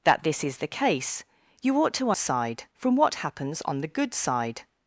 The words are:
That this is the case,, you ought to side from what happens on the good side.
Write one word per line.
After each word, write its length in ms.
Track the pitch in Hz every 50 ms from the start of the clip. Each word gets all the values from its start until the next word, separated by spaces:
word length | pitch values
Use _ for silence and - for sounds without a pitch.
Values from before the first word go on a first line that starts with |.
| _
That 200 | 165 139 - -
this 200 | 160 147 - -
is 140 | 143 131
the 100 | - -
case,, 560 | - - - 277 262 165 131 - - - - - _ _ _ _ _ _ _
you 140 | - 262 269 285
ought 120 | 320 - -
to 160 | - 262 240 196
side 480 | - - - 131 123 117 117 117 - - _ _
from 220 | _ - 254 254
what 200 | 269 302 - -
happens 460 | - - 147 _ - 139 139 156 -
on 180 | - - 147 139
the 80 | 147
good 260 | 156 _ 269 285 262 -
side. 480 | - - 151 127 120 117 117 113 - - _ _ _ _